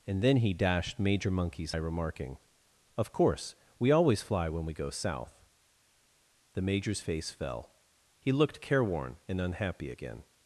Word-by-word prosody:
And 95 -1 -2
then 135 +2 +7
he 115 -6 +3
dashed 90 0 +1
Major 100 -1 +2
Monkey's 85 -3 -2
remarking, 80 -4 -4 0.6
"Of - - -1
course, - - +2 0.2
we 125 +4 +5
always 150 -9 +6
fly 85 -6 -1
when 80 0 -4
we 80 - -5
go 70 -2 -5
South." 70 - -6 1.1
The - - -4
Major's 100 +2 0
face 80 -4 -3
fell. - - -8 0.4
He 135 - +1
looked 145 +1 +3
careworn 90 - +1
and 95 -1 -3
unhappy 90 -5 -4
again. - - -11
95 Hz, 150 wpm, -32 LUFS, 80-105 Hz, 1.1 s, then